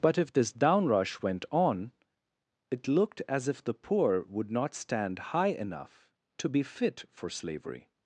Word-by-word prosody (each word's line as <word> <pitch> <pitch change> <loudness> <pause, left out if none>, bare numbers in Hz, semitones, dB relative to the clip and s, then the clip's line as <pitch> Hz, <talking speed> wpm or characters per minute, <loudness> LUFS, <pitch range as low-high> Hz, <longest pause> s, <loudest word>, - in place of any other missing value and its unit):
But 160 +1 +5
if 170 -5 +1
this 120 -5 +4
downrush 150 - +4
went 95 -2 -2
on, 145 - +2 0.8
it 130 0 -4
looked 200 +10 +3
as 135 0 -1
if 140 -2 -2
the 120 - -2
poor 155 - +2
would 105 +2 -5
not 125 +6 -1
stand 105 -9 -3
high 185 +5 +1
enough 90 - -10 0.3
to - - -1
be 140 0 +2
fit - - -3
for - - -9
slavery. 75 -6 -8
130 Hz, 165 wpm, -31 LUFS, 100-155 Hz, 0.8 s, But